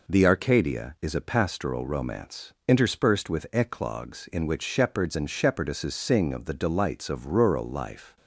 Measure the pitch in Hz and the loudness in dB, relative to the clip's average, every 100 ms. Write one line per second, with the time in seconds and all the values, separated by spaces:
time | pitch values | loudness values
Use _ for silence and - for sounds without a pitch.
0 | - 98 92 92 - 123 73 58 60 - | 2 6 6 6 4 4 4 -4 -8 -8
1 | 80 82 - 120 98 - 71 62 65 71 | -4 -4 0 0 0 -2 -4 -4 -4 -4
2 | 64 50 - - - _ - 127 120 - | -4 -6 -12 -16 -18 _ 2 4 4 2
3 | 127 101 - 82 - 117 117 - 57 57 | 2 2 0 -6 -2 -2 -2 -4 -6 -6
4 | 60 - - 87 78 76 - - 123 - | -10 -14 -8 -4 -2 -2 -2 0 2 2
5 | 87 82 71 - 143 - 73 71 73 - | -2 -2 -4 0 0 2 -4 -4 -6 -6
6 | - 120 80 64 69 69 85 87 95 - | 0 2 2 -2 -6 -4 -2 0 -2 -4
7 | - 67 65 95 117 71 58 69 55 52 | -8 -8 -2 2 2 2 -4 -6 -8 -12
8 | - _ | -20 _